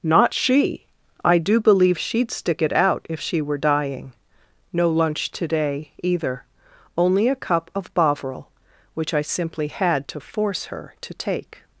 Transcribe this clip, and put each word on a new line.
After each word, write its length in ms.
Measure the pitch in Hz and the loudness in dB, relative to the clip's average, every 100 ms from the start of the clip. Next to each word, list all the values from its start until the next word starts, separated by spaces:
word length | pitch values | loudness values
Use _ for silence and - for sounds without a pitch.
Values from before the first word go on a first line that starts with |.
"Not 300 | 160 165 233 | 6 4 4
she! 540 | - - 262 240 - _ _ _ _ | 0 2 2 2 -4 _ _ _ _
I 140 | - 175 | 2 4
do 220 | 160 226 | 4 4
believe 380 | 220 196 185 175 | 6 6 4 2
she'd 340 | - 226 240 | -2 -2 -2
stick 300 | - - 160 | -4 -4 0
it 120 | 156 | 0
out 320 | 113 190 135 - | 2 2 0 -4
if 100 | 160 | -8
she 220 | - 165 | -4 -4
were 160 | 147 147 | -2 -2
dying. 560 | 151 147 143 135 135 - _ _ _ _ _ | 2 0 0 -6 -12 -18 _ _ _ _ _
No 160 | 170 170 | 0 2
lunch 420 | 160 160 151 - | 2 0 -2 -8
today, 600 | - 160 160 147 143 156 - | -6 -2 0 0 -4 -10 -6
either, 420 | 180 175 143 127 _ _ _ - _ - | -2 0 -2 -6 _ _ _ -20 _ 0
only 300 | 180 185 233 | 2 2 2
a 80 | |
cup 340 | 269 - 170 - | -2 0 -2 -2
of 180 | 196 180 | -8 -4
Bovril, 540 | - 156 143 131 131 - _ _ _ _ | 0 2 0 -6 -10 -16 _ _ _ _
which 200 | - 160 | -8 -2
I 80 | 151 | -2
simply 460 | 147 - 165 - 151 | -2 -4 -4 -4 -6
had 400 | - 180 147 139 | -2 0 0 -4
to 100 | 143 | -12
force 460 | - - 208 190 | -8 -4 -4 -4
her 300 | - - - - | -8 -10 -12 -16
to 120 | - | -16
take." 480 | - - 160 - - _ _ | -8 -6 -6 -8 -20 _ _